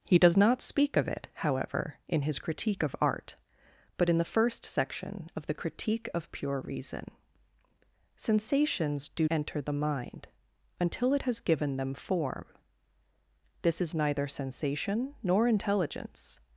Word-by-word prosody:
He 175 - +6
does 175 +1 +7
not 225 +6 +6
speak 285 0 +3
of - - +3
it, - - -5
however, - - -2
in 160 -5 0
his 150 -1 0
critique 190 +4 -1
of 150 - -1
art, - - 0 0.6
but 175 - +3
in 170 - +4
the 170 - +2
first 230 +5 +2
section - - -3
of - - -7
the - - -1
Critique 225 0 -3
of 170 -2 -4
Pure 140 -1 -3
Reason. - - -5 1.1
Sensations 215 - +2
do 160 -2 +1
enter 150 -2 -1
the 145 +1 -4
mind, 145 -3 -3 0.5
until 245 +10 +1
it 280 - +1
has 245 -3 0
given 150 -5 0
them 135 0 -3
form. 160 -1 -3 1.2
This 170 +1 +4
is 170 -1 0
neither 145 -2 0
sensation 145 - -1
nor 200 +6 +4
intelligence. 200 -6 -1
170 Hz, 145 wpm, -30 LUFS, 145-215 Hz, 1.2 s, does